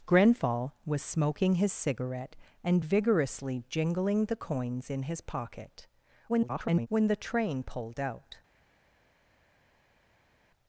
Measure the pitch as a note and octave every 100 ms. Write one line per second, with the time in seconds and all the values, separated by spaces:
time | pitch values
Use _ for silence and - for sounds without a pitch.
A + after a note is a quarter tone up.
0 | - F3+ G#3+ A#3+ B2+ A#2+ C3 _ D#3 D3
1 | - D#3+ D3 - F#3 F3 G3 - D3+ B2
2 | B2+ B2+ C3 - - _ F3+ F3+ D3+ G3+
3 | G#3+ G3 C#3 - C3+ B2+ - D#3+ D#3+ F3
4 | G3 G#3 G#3+ A3+ - C#3 B2 B2 - C3+
5 | C3+ E3 - C#3+ A#2 - - - - _
6 | _ _ - A#3 A3+ B3 A3 E3+ A#3 A3
7 | G#3+ G#3 - A#3 A3 C4 - C3 A2+ A#2+
8 | C#3 A#2 - - _ _ _ _ _ _
9 | _ _ _ _ _ _ _ _ _ _
10 | _ _ _ _ _ _